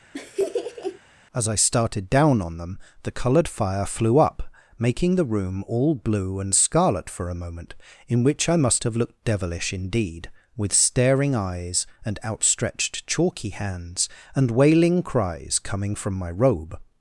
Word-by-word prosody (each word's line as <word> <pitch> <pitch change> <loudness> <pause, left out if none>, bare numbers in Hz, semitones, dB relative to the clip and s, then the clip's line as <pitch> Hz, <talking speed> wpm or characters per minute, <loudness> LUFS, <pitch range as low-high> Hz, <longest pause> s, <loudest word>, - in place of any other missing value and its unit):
As 120 -3 0
I 110 - -2
started 110 -1 +2
down 135 -5 +4
on 85 -1 -9
them, 85 +3 -11 0.2
the - - -7
coloured 155 +7 +1
fire 100 -3 -3
flew 115 +6 +2
up, - - +2 0.4
making 150 +11 0
the 180 - +2
room 100 -4 -4
all 130 +8 +1
blue 100 -8 -3
and 95 0 0
scarlet - - +4
for 90 - -8
a 90 0 -8
moment, 85 -1 -13 0.3
in 120 0 +1
which 145 +4 +2
I 170 - +4
must 125 -7 +3
have 115 -1 -2
looked 120 - -4
devilish 95 -5 -3
indeed, 95 -2 -5 0.2
with 100 -3 -5
staring 135 +2 +4
eyes, 90 -4 -2 0.2
and - - -6
outstretched - - 0
chalky 160 -9 -1
hands, 90 -2 -4 0.3
and 130 -3 +2
wailing 165 +7 +5
cries 105 - -2
coming 100 +1 -6
from 105 -2 -5
my 90 -2 -7
robe. 90 -5 0
105 Hz, 150 wpm, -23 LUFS, 95-130 Hz, 0.4 s, wailing